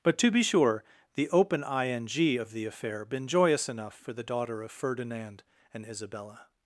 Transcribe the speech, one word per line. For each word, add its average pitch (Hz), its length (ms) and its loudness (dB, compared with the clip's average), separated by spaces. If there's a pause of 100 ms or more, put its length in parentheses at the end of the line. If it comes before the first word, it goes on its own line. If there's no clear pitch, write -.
But 165 160 4
to 240 120 6
be 240 100 2
sure, 127 420 4 (300)
the 147 160 -2
open 175 340 4
ing 127 760 0
of 107 120 -6
the 110 140 -6
affair 107 400 -8
been 131 220 -6
joyous 165 420 4
enough 110 240 -8
for - 200 -12
the 117 100 -8
daughter 117 400 -4
of 110 80 -12
Ferdinand 117 720 -6 (300)
and 110 120 -10
Isabella. 104 640 -12 (180)